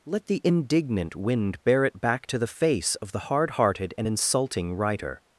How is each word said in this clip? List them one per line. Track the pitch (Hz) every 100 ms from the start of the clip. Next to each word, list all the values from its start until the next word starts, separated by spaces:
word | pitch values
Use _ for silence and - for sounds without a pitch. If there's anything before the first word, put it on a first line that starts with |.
"Let | - 202
the | - 196
indignant | - 170 127 160 143 104 82
wind | - 98 123 101 90
bear | - 131
it | 135 -
back | 120 123 -
to | 123
the | 113
face | - 160 113 -
of | - 104
the | 104 -
hard | 139 160 -
hearted | 107 95 92 -
and |
insulting | 110 107 - 135 135 - 87
writer!" | 90 104 104 73 65 _